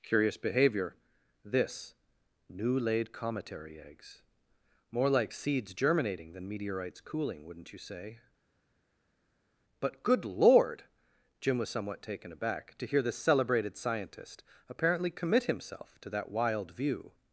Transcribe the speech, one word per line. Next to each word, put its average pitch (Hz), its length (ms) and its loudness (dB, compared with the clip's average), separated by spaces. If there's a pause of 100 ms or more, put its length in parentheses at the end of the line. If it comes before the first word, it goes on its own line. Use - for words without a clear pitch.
Curious 107 320 4
behavior, 104 600 2 (500)
this, - 480 -2 (560)
new 113 280 -2
laid 113 360 0
cometary 85 680 -8
eggs! - 440 -20 (680)
More 127 180 2
like 127 240 2
seeds 120 420 -2
germinating 113 580 0
than 92 160 -8
meteorites 98 540 -6
cooling, 113 420 -6
wouldn't 85 300 -14
you 98 40 -14
say?" 104 440 -12 (1600)
"But - 240 -4
good 214 220 2
Lord!" 110 580 6 (560)
Jim 131 180 0
was 113 120 -2
somewhat 101 340 -4
taken 95 320 -10
aback 92 460 -6
to 143 80 -6
hear 143 160 4
this 117 160 -2
celebrated 123 580 2
scientist - 680 -6 (280)
apparently 170 400 0
commit 196 320 2
himself - 580 -6
to - 80 -12
that 101 220 -4
wild 107 400 0
view. 120 420 -4 (200)